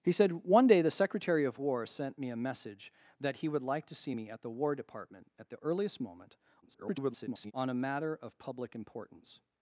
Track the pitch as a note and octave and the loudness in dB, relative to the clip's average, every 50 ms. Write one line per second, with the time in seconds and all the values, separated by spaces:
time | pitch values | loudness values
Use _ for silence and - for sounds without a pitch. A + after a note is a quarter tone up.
0 | _ F3 E3+ - G#3 F#3 E3+ E3+ - F3 F#3 A#3 C4 B3 G#3+ F3 D#3+ D#3+ - - | _ 2 4 6 4 4 4 -2 2 6 8 8 10 10 8 8 8 4 4 2
1 | G3 F#3+ - G3+ - F3+ E3+ D#3 C#3+ C3 A2+ C3+ C#3 C#3+ C3 A#2+ A2+ - - - | 0 0 0 -4 0 2 2 2 2 0 -2 -2 -2 0 0 0 -2 -6 -6 -6
2 | C#3+ C3+ - - C3+ B2 A#2+ A2+ A#2+ C3 B2 - - A2+ G2+ G2+ - - _ _ | -6 -6 -6 -6 -8 -6 -4 -4 -4 -4 -6 -6 -12 -14 -14 -14 -20 -20 _ _
3 | _ - _ _ - C#3 C3 - - D#3 D3 D3 B2+ C3 C#3 D#3 - - D3+ - | _ -20 _ _ -4 -4 -4 -2 -4 -2 -2 -2 0 0 -4 -4 -4 -10 -14 -10
4 | - D3 B2+ A2+ A2 G#2 A2+ A2 - A#2+ A2+ A#2+ D3 D3 D3 C3+ A2+ - - A2 | -6 -6 -6 -6 -6 -10 -12 -10 -10 -10 -4 -2 -2 -2 -2 -4 -6 -12 -12 -14
5 | F#2+ _ G2 F#2+ - _ _ - A2 _ A#2+ - - D3+ E3+ F#3+ G3+ G3+ - - | -14 _ -18 -20 -20 _ _ -20 -16 _ -16 -6 -4 -2 0 0 -2 -4 -4 -6
6 | B2 G2 E2+ F2 G2+ A2 - _ _ _ _ _ _ _ - _ - - F#3+ C#3+ | -8 -8 -8 -16 -20 -20 -20 _ _ _ _ _ _ _ -18 _ -6 -4 -4 0
7 | C3+ C3+ A#2+ - - B2 B2 - - G#2 - C3 C3 C3 B2+ B2 B2+ C3+ C#3 C#3+ | -2 -2 -2 -2 -8 -10 -8 -8 -12 -10 -6 -4 -2 -2 -2 -2 -2 -2 -2 -4
8 | D#3 D#3 D#3 - - A2+ _ _ - - B2+ B2 B2 A2+ - A#2 G#2 - - A#2 | -4 -4 -6 -8 -10 -16 _ _ -12 -10 -8 -8 -8 -8 -8 -12 -12 -10 -12 -14
9 | G#2 - - E2 _ - - - _ _ _ _ | -14 -14 -18 -20 _ -20 -20 -20 _ _ _ _